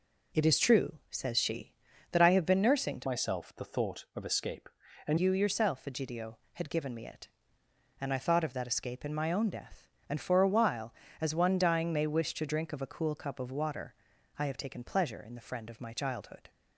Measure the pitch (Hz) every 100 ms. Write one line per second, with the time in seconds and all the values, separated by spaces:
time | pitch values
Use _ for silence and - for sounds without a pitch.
0 | _ _ _ - 156 147 - 220 - -
1 | _ - 127 117 - 113 - _ _ -
2 | _ 170 170 185 160 185 214 277 - 127
3 | 135 123 - 92 - - 101 - 107 -
4 | - - 95 - 107 - - _ - -
5 | - 160 185 190 202 - 214 135 - 127
6 | 131 117 110 113 _ - 156 165 143 117
7 | 113 - - _ _ _ _ _ _ _
8 | 135 131 - 170 156 127 123 - 127 123
9 | 147 151 160 180 220 107 - - _ _
10 | _ 147 - 180 190 208 214 120 110 -
11 | - - 156 156 180 190 175 165 165 156
12 | 151 156 160 - 151 156 160 135 135 -
13 | 160 147 143 131 123 135 156 139 - _
14 | _ _ _ - 147 131 135 - - 196
15 | 151 107 107 120 - 120 110 113 120 113
16 | 139 117 - - - _ _